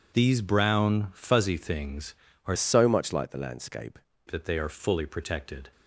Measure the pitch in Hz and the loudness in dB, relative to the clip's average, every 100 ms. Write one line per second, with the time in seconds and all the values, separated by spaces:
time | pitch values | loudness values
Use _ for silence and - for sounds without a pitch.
0 | _ 120 123 127 92 101 104 107 107 104 | _ 2 4 2 2 2 4 4 4 2
1 | 101 - - 123 98 85 - 78 71 69 | -2 -8 2 2 4 -4 -4 -6 -4 -8
2 | - - _ _ - 92 - 120 120 107 | -12 -16 _ _ -4 -2 2 4 6 4
3 | - 80 67 65 67 62 - - 55 - | 0 -4 -4 -8 -8 -10 -12 -12 -12 -16
4 | _ _ - 82 85 82 78 - - 87 | _ _ -10 -8 -4 -4 -4 -4 -2 -2
5 | 76 - - 80 - 69 69 _ | -2 -8 -6 -8 -8 -14 -14 _